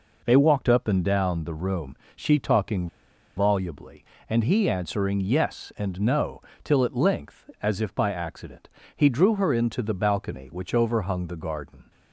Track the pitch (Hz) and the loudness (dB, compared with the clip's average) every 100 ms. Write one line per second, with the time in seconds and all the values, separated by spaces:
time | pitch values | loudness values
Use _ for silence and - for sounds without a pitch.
0 | _ _ - 131 151 143 - 123 - 95 | _ _ 4 6 6 4 4 2 4 2
1 | 87 98 95 85 78 78 92 92 69 - | 2 2 2 0 -4 -4 -2 -4 -6 -14
2 | - - - 151 - 117 - 98 87 _ | -20 -10 0 0 4 0 2 -2 -2 _
3 | _ _ _ - 101 101 92 73 - 73 | _ _ _ 0 2 2 -2 -8 -16 -18
4 | _ - - 113 110 214 180 92 87 107 | _ -20 -2 0 2 2 2 -2 -4 -2
5 | 98 101 95 143 147 - - - 101 90 | 0 0 0 0 -2 -6 -18 -6 -6 -2
6 | 107 143 80 65 - - - 139 123 120 | 0 0 -2 -8 -20 -20 -2 0 0 0
7 | 175 117 - _ - - 107 98 107 - | 0 -2 -8 _ -20 -6 -4 -2 -4 -2
8 | 107 90 85 - 85 - - - - - | -2 -2 -6 -8 -16 -16 -20 -20 -20 2
9 | 147 120 196 202 190 117 117 - 107 95 | 2 4 2 2 0 2 0 -2 -4 0
10 | 104 101 - 69 67 90 92 123 117 113 | 0 0 -4 -10 -10 -10 -2 0 2 0
11 | 92 90 87 85 80 76 71 78 - _ | -2 -4 -4 -6 -6 -6 -8 -16 -20 _
12 | _ | _